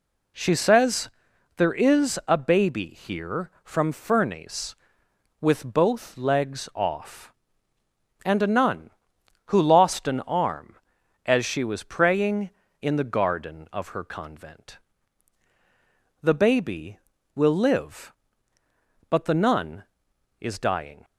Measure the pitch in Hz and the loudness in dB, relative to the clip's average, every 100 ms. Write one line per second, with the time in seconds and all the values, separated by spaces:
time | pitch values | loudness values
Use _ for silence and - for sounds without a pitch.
0 | _ _ _ - - 165 - 226 254 - | _ _ _ -6 0 0 6 6 6 -2
1 | - _ _ _ _ - 170 - 254 294 | -8 _ _ _ _ 0 0 4 4 4
2 | 277 - - 160 135 180 196 113 85 - | 2 -4 0 0 4 2 2 -2 -8 -12
3 | - 87 82 131 180 _ - 165 156 - | -10 -8 -6 -8 -8 _ -6 -2 -2 -4
4 | - 226 147 82 80 - - - _ _ | 0 0 0 -4 -12 -12 -12 -14 _ _
5 | _ _ _ _ 156 147 127 143 185 240 | _ _ _ _ 0 0 0 2 2 0
6 | - - 131 139 139 135 - - 92 76 | -10 -4 0 0 0 -8 -12 -4 -4 -4
7 | - - - _ _ _ _ _ _ _ | -14 -20 -20 _ _ _ _ _ _ _
8 | _ _ 185 202 202 220 254 85 78 _ | _ _ -2 0 2 2 2 -2 -12 _
9 | _ _ _ _ - 202 156 165 185 - | _ _ _ _ 0 2 6 6 6 2
10 | 147 131 - 175 135 76 80 - _ _ | -4 -4 -2 -2 -2 -4 -14 -20 _ _
11 | _ _ - 127 113 - 120 101 - - | _ _ 0 2 2 -4 -4 -6 -8 0
12 | 170 190 202 208 196 _ _ _ 147 147 | 2 2 -2 -2 -6 _ _ _ -2 -2
13 | 131 107 95 87 78 78 78 104 92 101 | 0 0 0 0 -8 -14 -10 -10 -8 -12
14 | 85 - 78 78 78 - - - _ _ | -10 -12 -12 -16 -20 -20 -20 -20 _ _
15 | _ _ _ _ _ _ _ _ _ _ | _ _ _ _ _ _ _ _ _ _
16 | _ _ 156 151 214 254 160 85 80 104 | _ _ -8 -2 0 0 -4 -10 -12 -20
17 | _ _ _ - 151 160 254 214 76 - | _ _ _ -2 0 2 0 -2 -4 -20
18 | - _ _ _ _ _ _ _ _ _ | -20 _ _ _ _ _ _ _ _ _
19 | _ 165 - 160 220 180 80 85 - _ | _ -2 0 2 2 0 -4 -14 -20 _
20 | _ _ _ _ 117 101 113 90 73 73 | _ _ _ _ -10 -4 -2 -2 -6 -20
21 | - | -20